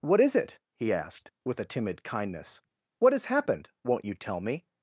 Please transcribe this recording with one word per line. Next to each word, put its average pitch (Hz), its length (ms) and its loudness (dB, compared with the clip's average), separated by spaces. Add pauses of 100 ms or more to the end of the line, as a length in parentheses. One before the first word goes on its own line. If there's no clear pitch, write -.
"What 180 180 4
is 269 160 6
it?" - 220 0 (180)
he 110 180 0
asked, 80 360 -6 (160)
with 127 140 -4
a 104 60 -6
timid 101 400 -6
kindness. 98 560 -8 (380)
"What 254 140 6
has 269 120 -2
happened? 120 440 -2 (140)
Won't 123 220 0
you 101 100 -4
tell 95 240 -6
me?" 120 260 -6 (180)